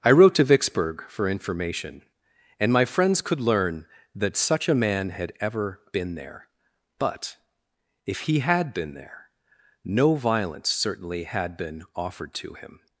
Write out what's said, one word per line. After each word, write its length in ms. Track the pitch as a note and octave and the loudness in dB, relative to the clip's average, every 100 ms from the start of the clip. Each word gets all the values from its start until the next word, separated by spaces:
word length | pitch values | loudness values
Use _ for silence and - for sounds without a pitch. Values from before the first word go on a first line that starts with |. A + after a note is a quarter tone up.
I 80 | A#2+ | 6
wrote 240 | C#3+ F#3+ | 10 8
to 80 | F3+ | 8
Vicksburg 600 | C3+ C#3 - - E2 D#2+ - | 6 4 4 -2 -4 -6 -14
for 220 | - G2 | -4 -2
information, 720 | F#2+ - E2+ E2+ E2+ D2+ C#2 _ _ _ _ _ _ | -2 -4 -4 -4 -6 -10 -14 _ _ _ _ _ _
and 140 | G#2+ | 2
my 120 | B2 | 4
friends 360 | B2 - F#3+ F#3+ | 4 2 2 2
could 180 | - D3+ | -2 0
learn 460 | A#2 G#2+ F#2 D#2+ D#2+ - _ | 2 2 2 -4 -12 -20 _
that 200 | G2+ G2+ | -4 -4
such 320 | - - D#3 - | -2 -2 0 2
a 80 | |
man 360 | C3+ A2 G2 F#2+ | 2 2 0 -4
had 200 | F2 F2 - | -6 -8 -6
ever 400 | G#2+ A2 G2+ F#2 _ | -6 -4 -6 -8 _
been 240 | G2 F2+ | -6 -4
there; 320 | E2 C#2 C#2 _ _ _ _ _ _ | -8 -12 -16 _ _ _ _ _ _
but, 380 | C3+ - - - _ _ _ _ _ _ | -4 -4 -16 -16 _ _ _ _ _ _
if 160 | - G2 | -10 -6
he 180 | - D#3 | -2 0
had 340 | C3+ F3 D#3+ | 2 0 0
been 200 | F2+ D#2 | -4 -6
there, 360 | C#2 C#2 - - _ _ _ _ _ | -10 -16 -20 -20 _ _ _ _ _
no 300 | - G#2+ D3 | -4 2 2
violence 540 | D#3 A#2+ A2+ F#2 D2+ - | 2 0 0 -2 -6 -6
certainly 540 | - A2 - F2 F2 | -4 -4 -6 -6 -6
had 300 | E2+ G#2 F2 | -4 -4 -6
been 280 | F2 E2 D#2+ F2+ | -6 -8 -8 -12
offered 380 | - F2 - D2+ | -8 -8 -8 -12
to 180 | - - | -12 -14
him. 260 | - - - _ _ | -16 -18 -20 _ _